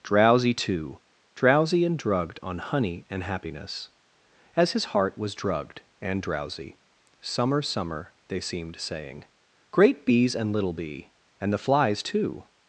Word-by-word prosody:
Drowsy, 115 +4 +6
too, 90 - -3 0.4
drowsy 155 +7 +5
and 170 -1 0
drugged 95 - -2
on 90 -1 -7
honey 95 -3 -3
and 95 -1 -5
happiness; 90 -3 -7 0.7
as 170 0 +5
his 230 - 0
heart 95 0 0
was 105 -1 -5
drugged - - -4 0.2
and 95 -1 -3
drowsy. - - -6 0.4
Summer 135 +4 0
summer 95 - -5
they - - -4
seemed 85 -1 -7
saying; 75 -3 -8 0.4
great - - +6
bees 125 +1 +4
and 110 -2 -2
little 100 -4 -1
bee, 80 -5 -10 0.3
and 100 +1 -1
the - - +2
flies 130 -4 +3
too! 210 - -3
105 Hz, 140 wpm, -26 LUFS, 90-125 Hz, 0.7 s, Drowsy